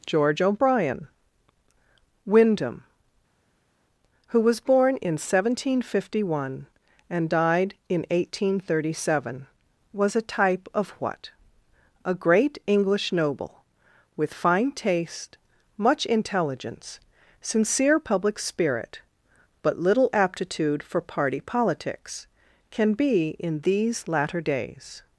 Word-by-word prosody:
George 150 -1 +2
O'Brien 240 +7 +2 1.2
Wyndham, 220 0 +4 1.4
who 235 - +3
was 230 0 +3
born 260 +1 +4
in 170 -4 -3
seventeen 240 - 0
fifty 205 -5 -2
one 135 0 -7 0.4
and 170 -2 -2
died 170 +4 +2
in 175 -4 -2
eighteen 195 +3 0
thirty 160 -3 -2
seven, 140 -4 -2 0.5
was 205 +1 0
a 225 - +2
type 190 -4 0
of 210 -3 -2
what - - -8 0.7
a 185 - -1
great 180 - +3
English 205 0 +2
noble, 150 - -3 0.5
with 155 +1 -3
fine 185 +10 +2
taste, 175 - -3 0.4
much 250 +8 +2
intelligence, 185 - -3 0.4
sincere 235 +7 +3
public 210 - -1
spirit, 135 -10 -3 0.6
but - - 0
little 205 +9 +4
aptitude 175 -6 0
for 175 - -3
party 140 -5 -3
politics, 240 +8 -3 0.4
can 215 -2 +1
be 205 - +1
in 160 -3 -4
these 210 +8 0
latter 160 +1 -1
days. 150 -5 -6
190 Hz, 105 wpm, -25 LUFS, 160-220 Hz, 1.4 s, Wyndham